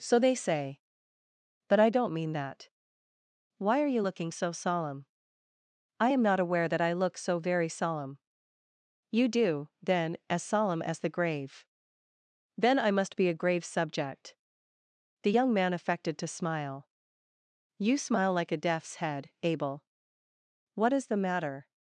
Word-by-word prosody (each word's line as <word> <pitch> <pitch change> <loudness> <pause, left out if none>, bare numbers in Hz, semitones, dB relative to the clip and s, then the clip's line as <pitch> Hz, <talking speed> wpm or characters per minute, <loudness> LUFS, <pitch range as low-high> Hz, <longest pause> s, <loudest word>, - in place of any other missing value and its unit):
"So 240 - +4
they 255 +1 +6
say. 145 - -3 0.9
But 200 - +6
I 220 +1 +8
don't 245 -7 +1
mean 160 -1 -3
that. 145 - -7 0.9
Why 220 +8 +3
are 285 -2 +1
you 230 - +2
looking 185 -4 -2
so 170 +1 -3
solemn?" 160 -6 -3 0.9
"I 230 +4 +4
am 270 0 +3
not 200 -5 +4
aware 175 -2 +2
that 165 +1 0
I 170 0 +3
look 180 0 -1
so 180 -2 -1
very 175 -1 0
solemn." 150 -5 -4 0.9
"You 240 +3 +4
do, 170 - +1
then, 170 -2 0
as 175 -1 0
solemn 210 -6 0
as 165 -2 -5
the 170 -2 -4
grave." 155 -6 -3 0.9
"Then 245 +6 +5
I 215 -6 +4
must 195 -1 0
be 190 -2 +4
a 165 -2 -3
grave 180 -1 +2
subject." 165 - -4 0.9
The 205 - +3
young 240 +2 +4
man 185 -2 +3
affected 170 -2 -3
to 170 -3 -6
smile. 145 -5 -5 0.9
"You 230 +7 +3
smile 220 -9 +1
like 170 -1 -1
a 165 -2 -3
death's 165 -2 -1
head, 150 -2 -5
Abel. 150 -4 -2 0.9
What 230 +4 +3
is 275 -2 +1
the 210 -5 0
matter?" 150 -7 -3
175 Hz, 155 wpm, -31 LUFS, 160-210 Hz, 0.9 s, I